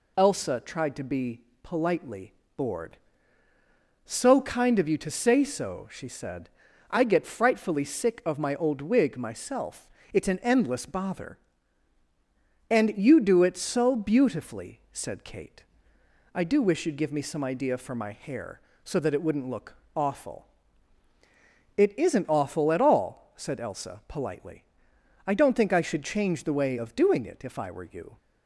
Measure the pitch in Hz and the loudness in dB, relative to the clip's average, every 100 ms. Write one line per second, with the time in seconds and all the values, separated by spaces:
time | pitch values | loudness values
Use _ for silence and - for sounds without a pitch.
0 | _ - 196 185 - 123 - 165 156 139 | _ 4 4 4 -4 -4 -4 -4 -4 -4
1 | 131 135 123 117 _ _ - 170 170 175 | -6 -4 -4 -8 _ _ -8 -4 -2 -2
2 | 139 101 95 _ _ - 131 87 82 - | -6 -14 -16 _ _ -6 -4 -4 -10 -16
3 | _ _ _ _ _ _ _ _ _ _ | _ _ _ _ _ _ _ _ _ _
4 | _ - 247 269 277 247 247 220 156 151 | _ 2 6 6 4 -2 2 2 0 -2
5 | 156 - 233 277 277 - 107 90 101 - | -4 -2 2 2 2 -4 -8 -8 -14 -14
6 | 127 - 104 87 82 _ _ _ _ 214 | -14 -10 -10 -10 -14 _ _ _ _ 0
7 | 254 180 - - 240 - - 147 143 - | 2 2 0 0 0 0 -4 -4 -4 -2
8 | 240 - 165 147 147 143 160 139 147 247 | -4 -2 -6 -2 -4 0 -2 -2 0 2
9 | 147 127 117 110 - 254 95 - _ _ | 2 -2 -8 -8 -8 -8 -8 -12 _ _
10 | _ 196 - 185 240 262 147 123 - 185 | _ 0 0 -2 2 2 2 -2 -6 -8
11 | 190 180 - - _ _ _ _ _ _ | -6 -8 -12 -16 _ _ _ _ _ _
12 | _ _ _ _ _ _ _ 226 220 208 | _ _ _ _ _ _ _ 4 4 4
13 | 208 320 196 180 180 - - 247 247 262 | 6 8 8 6 6 2 -4 2 2 2
14 | 202 233 277 160 - 104 92 110 _ - | 2 4 4 0 -10 -14 -14 -18 _ -10
15 | - 95 - 101 73 - _ _ _ _ | -8 -10 -12 -14 -14 -20 _ _ _ _
16 | _ _ _ 175 170 294 202 156 165 139 | _ _ _ -6 0 2 2 2 -2 -4
17 | 151 147 139 156 131 131 131 127 - 120 | -4 -4 -6 -6 -6 -4 -4 -4 -6 -8
18 | 104 104 - 123 87 90 _ _ - 190 | -8 -10 -12 -10 -10 -16 _ _ -4 -2
19 | 151 143 160 147 127 113 - - _ 160 | 0 0 0 -2 -4 -8 -10 -20 _ -4
20 | 143 135 - - _ _ _ _ _ _ | -4 -4 -14 -16 _ _ _ _ _ _
21 | _ _ _ _ _ _ _ - 202 226 | _ _ _ _ _ _ _ 2 2 4
22 | 349 233 165 151 139 - 151 165 285 165 | 2 2 2 2 2 0 2 4 4 4
23 | 90 - _ - - 131 113 95 92 92 | 0 -12 _ -14 -8 -6 -6 -10 -14 -16
24 | - 156 117 92 92 85 _ _ _ _ | -12 -8 -8 -10 -16 -20 _ _ _ _
25 | _ _ - 202 285 247 202 180 156 160 | _ _ -4 4 4 4 4 2 2 -6
26 | - 208 202 160 - 143 139 123 117 - | -4 -2 0 0 -2 -2 0 -2 -6 0
27 | 381 302 95 - 127 - 98 92 85 90 | 2 2 -2 -12 -12 -10 -10 -10 -12 -14
28 | 80 - _ _ | -14 -20 _ _